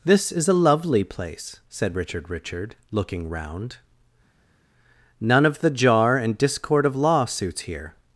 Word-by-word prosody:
"This 195 +3 +4
is 170 -3 -1
a 180 -2 +4
lovely 150 - +3
place," 90 - -12
said 85 - -5
Richard 90 -3 -7
Richard, 90 +6 -9 0.2
looking 95 -5 -5
round. 85 +9 -10 1.4
"None 125 +6 +4
of 150 0 +1
the 165 0 +3
jar 125 -2 +4
and 110 -3 -2
discord 140 +2 +1
of 140 - +1
law 155 +1 +3
suits 95 -7 -5
here!" - - -12
125 Hz, 145 wpm, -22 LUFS, 100-150 Hz, 1.4 s, This